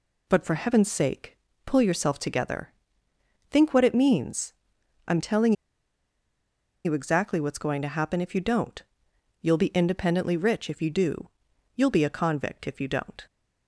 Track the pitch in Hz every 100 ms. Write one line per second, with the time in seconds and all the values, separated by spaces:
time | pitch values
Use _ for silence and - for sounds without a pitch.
0 | _ _ _ 185 - 220 240 233 196 -
1 | 139 - - _ _ _ - 262 214 170
2 | 151 143 - 127 - - - _ _ _
3 | _ _ _ _ _ 285 302 254 254 240
4 | 277 180 - - - _ _ _ _ _
5 | - 170 - 214 233 208 _ _ _ _
6 | _ _ _ _ _ _ _ _ 175 151
7 | - 170 208 175 147 - 151 143 143 156
8 | 156 175 180 190 185 233 - - _ _
9 | _ _ _ _ 160 160 180 180 175 185
10 | 180 175 - 170 202 - - 151 156 156
11 | 170 - - _ _ _ _ - 269 185
12 | 147 - 170 151 - - - - 135 139
13 | - - - _ _ _